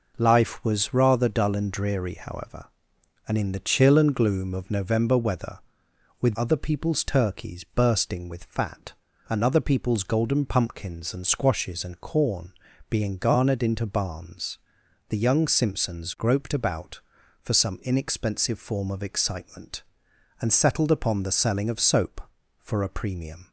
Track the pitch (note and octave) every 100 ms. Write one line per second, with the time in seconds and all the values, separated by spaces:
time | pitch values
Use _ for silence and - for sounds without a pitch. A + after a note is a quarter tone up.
0 | _ - A#2 A#2 A2+ - A#2 G#2 - B2+
1 | C3 B2+ A#2+ G#2 G#2 G2+ G#2 F#2+ G2+ G2
2 | F2+ F2+ - - - - - _ _ _
3 | _ _ - A2 G2+ F#2+ - - C3+ D3
4 | D3+ C3 A2 G2 F#2+ F#2 F2+ G2+ F#2 A2+
5 | A2+ B2+ A2+ F2+ - - _ _ _ _
6 | _ _ B2 A2 A#2+ D#3 - D3 E3 D#3
7 | - C#3+ A2 - G2 F2 - - B2 A2
8 | - F2+ F2 F2 - - F#2 - - -
9 | _ _ _ A2 A#2+ D3 - C3 - A2+
10 | - A2 A2+ C#3 C#3 B2+ A#2 - F#2+ E2+
11 | E2 F#2 F2+ - C3+ - - E2 F2+ F2
12 | - D3+ C#3 F#2 F2 _ - _ - A2
13 | G#2 F#2+ A#2+ B2 C3 C3 A#2 A2+ A2 G#2
14 | F#2+ D#2+ E2+ F2+ - - _ _ _ _
15 | _ G#2+ A#2+ C#3+ D#3+ - A2+ F2+ - E2+
16 | E2+ - A2+ C#3 - C3+ G#2+ D#2+ - -
17 | _ _ _ _ - A2+ G#2+ F#2 B2+ C3
18 | C3 - A2+ G2+ - G#2+ - G#2 G2 F#2+
19 | G2+ - - F#2 - - F#2 - _ _
20 | _ _ _ _ A#2 - C#3+ - D#3 D#3
21 | A#2 G2+ F#2+ - A2+ G2+ G#2+ A2+ - B2
22 | F2+ - - _ _ _ - G#2 G2 -
23 | G#2 F2+ D#2+ D#2+ F#2